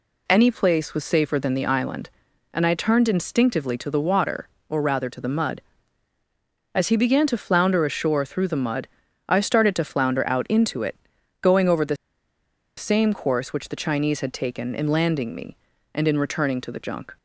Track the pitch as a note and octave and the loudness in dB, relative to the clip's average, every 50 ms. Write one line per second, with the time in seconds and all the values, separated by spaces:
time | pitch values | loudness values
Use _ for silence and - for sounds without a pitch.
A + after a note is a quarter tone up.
0 | _ _ _ _ _ - F#3 G#3 A#3+ B3 - - - F#3 E3+ D#3+ D#3 - - D3+ | _ _ _ _ _ 2 4 6 6 4 4 2 2 2 4 2 -2 -4 -6 -6
1 | - - - D#3+ D3+ - D3+ C#3 C3+ C3+ C3 C3+ C3 - C3+ C3 B2+ B2+ - - | -2 0 0 0 2 2 -2 -2 0 0 -2 -2 0 0 0 0 0 -4 -6 -8
2 | - - _ _ _ _ _ _ _ _ - - E3+ E3+ F3 E3+ - A3 A3+ A#3+ | -12 -14 _ _ _ _ _ _ _ _ -4 -2 0 0 0 0 0 2 2 4
3 | A#3+ A3+ G3 F3 - - - A#3 B3 B3+ - D#3 C3+ C3+ A#2+ B2 - D3 C#3+ D3 | 4 2 0 -2 -4 0 0 2 2 2 2 0 -2 -2 -4 -4 -4 -2 -2 -2
4 | D3 E3+ F#3+ G3 E3 - - - - _ _ _ _ _ D3+ D#3 D3 D3 C#3 C3+ | 0 0 0 0 0 -2 -4 -8 -10 _ _ _ _ _ -4 -2 0 0 0 -2
5 | C3 B2+ - - C3+ B2+ C#3+ D#3+ D#3 C3+ - - _ _ _ _ _ _ _ _ | -4 -6 -8 -6 -6 -4 -2 -2 -2 -4 -6 -8 _ _ _ _ _ _ _ _
6 | _ _ _ _ _ _ _ _ _ _ _ _ _ _ _ F#3+ F3 - A3+ G#3 | _ _ _ _ _ _ _ _ _ _ _ _ _ _ _ -2 0 2 2 2
7 | A#3+ A3+ C4 C#4+ D#4 C#4+ B3 G#3 - - F#3+ F3 F3+ F#3+ F#3+ F3 D#3 C#3+ - - | 4 4 4 2 4 2 0 -4 0 2 2 4 4 4 2 2 0 0 -2 -2
8 | - D#3 D3+ C#3+ C#3 - - F3+ F#3+ F3 D#3+ C#3 B2+ A#2 A2+ C3+ D#3+ _ _ _ | 0 0 0 0 -2 -2 -2 -2 -2 0 0 -2 -2 -2 -4 -6 -8 _ _ _
9 | _ _ _ _ _ - F#3 G3 G3+ - - A3+ A3 G#3 F#3 - D3+ - - C#3+ | _ _ _ _ _ 0 0 0 2 2 2 4 4 4 2 0 -4 -2 0 0
10 | C3 C3 C3 C3+ - - B2+ B2+ - - A3 A3 A3+ - - B2+ A2 F#2 - _ | 2 2 2 0 0 0 0 -2 0 2 2 2 2 2 0 -4 -6 -6 -6 _
11 | _ _ _ _ _ _ _ _ - F#3 F#3 F#3+ F#3 F3+ E3+ D#3+ D3+ C#3+ D3 - | _ _ _ _ _ _ _ _ 2 4 4 6 4 4 2 2 0 -2 -2 -6
12 | _ _ _ _ _ _ _ _ _ _ _ _ _ _ _ - - - G#3 G#3+ | _ _ _ _ _ _ _ _ _ _ _ _ _ _ _ -16 -2 0 2 2
13 | A3 G#3+ G3+ - - C#3+ B2+ B2 C3 - - C#3+ - - - - - E3 D3+ C#3+ | 2 2 0 0 -2 0 0 0 -2 -4 -6 -8 -6 -6 -10 -6 -2 -2 0 0
14 | D3 D3+ D3 - - C3 - - C#3 B2 - - A#2+ B2 B2+ - D3+ D3 D3 D#3+ | 0 0 -2 -2 -4 -6 -4 -4 -6 -6 -4 -6 -6 -6 -4 -2 -2 0 2 2
15 | E3 E3+ D#3+ D3 B2 A2+ - D2+ - - - _ _ _ _ _ _ _ _ - | 2 0 0 -2 -4 -6 -8 -10 -12 -14 -16 _ _ _ _ _ _ _ _ -2
16 | D#3 D#3 D3 D3 C#3+ C#3 - - D3+ C#3 C3 B2+ - - - - - B2 F#2+ A#1+ | 0 0 2 0 -2 -2 -2 -2 -2 -2 -2 -4 -6 -8 -10 -8 -8 -8 -8 -8
17 | B2 - - _ | -10 -14 -18 _